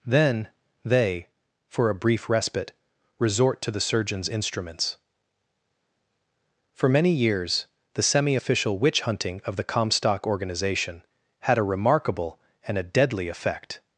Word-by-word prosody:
Then 125 -4 +3 0.4
they 110 -8 +1 0.4
for 115 - +1
a 105 - -1
brief 115 +4 0
respite 115 -2 -1 0.5
resort 120 +3 +2
to 115 - -3
the 105 - -5
surgeon's 105 -3 0
instruments. 100 -5 -3 1.8
For 140 - +2
many 150 +7 +5
years 105 - +1 0.3
the - - -2
semi 145 -1 +4
official 120 -5 +1
witch 150 +6 +3
hunting 100 -4 -4
of 100 - -6
the 105 - -2
Comstock 110 -3 +1
organization 95 -3 -2 0.4
had 125 -2 +2
a 110 - +3
remarkable 100 - 0 0.3
and 110 -4 -3
a 95 - -2
deadly 100 -1 +1
effect. 85 - -6
110 Hz, 130 wpm, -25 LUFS, 95-125 Hz, 1.8 s, many